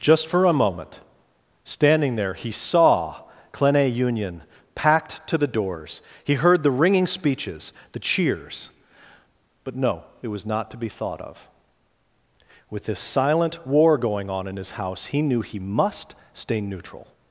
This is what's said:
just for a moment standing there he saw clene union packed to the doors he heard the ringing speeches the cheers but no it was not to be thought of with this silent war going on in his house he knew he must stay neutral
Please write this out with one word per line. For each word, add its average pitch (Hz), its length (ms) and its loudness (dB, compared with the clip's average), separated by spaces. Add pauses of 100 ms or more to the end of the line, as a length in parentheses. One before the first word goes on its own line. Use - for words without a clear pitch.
just 156 240 6
for 185 200 2
a 175 80 6
moment 95 460 0 (640)
standing 151 520 0
there 98 180 -2
he 113 180 -8
saw 107 680 2 (340)
clene 139 420 2
union 110 480 -2 (320)
packed - 540 0
to 165 100 0
the 143 100 2
doors 95 540 -4 (220)
he 143 100 0
heard 160 300 4
the 143 80 6
ringing 180 340 4
speeches 123 680 -4 (200)
the - 80 -10
cheers - 680 -2 (960)
but 127 120 -8
no 117 280 0 (200)
it 117 60 -6
was 104 140 -6
not 110 280 -4
to 120 60 -14
be 117 120 -4
thought 92 320 -6
of - 260 -16 (1200)
with 107 140 -6
this 104 140 -4
silent 160 680 0
war 156 280 6
going 107 320 -2
on 95 200 -4
in 95 100 -6
his 95 140 -8
house 95 360 -6
he 143 140 -2
knew 135 200 0
he 104 180 -8
must 110 560 -2 (180)
stay - 280 -4
neutral 98 500 -10 (200)